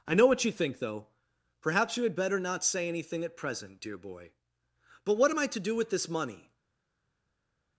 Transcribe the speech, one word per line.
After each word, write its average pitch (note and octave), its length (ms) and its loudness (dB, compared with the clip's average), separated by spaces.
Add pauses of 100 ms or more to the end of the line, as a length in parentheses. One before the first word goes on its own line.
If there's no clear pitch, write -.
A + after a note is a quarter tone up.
"I D#3+ 80 0
know A3 100 10
what C4 180 4
you A3+ 80 2
think, C#3+ 300 -2
though." G#2+ 300 -6 (520)
"Perhaps G3+ 360 0
you A#3+ 80 0
had G3 100 0
better F#3+ 240 0
not F3+ 240 -4
say F3 240 -2
anything E3+ 380 -4
at E3+ 100 -10
present, G#2+ 460 -8
dear G#2+ 160 -10
boy." F2+ 340 -16 (720)
"But G#3 140 2
what C#4+ 160 6
am D#4+ 80 0
I C#4+ 80 2
to A3 140 -6
do G#3+ 140 -2
with A3+ 140 0
this F#3 180 -2
money?" D3+ 440 -6 (1300)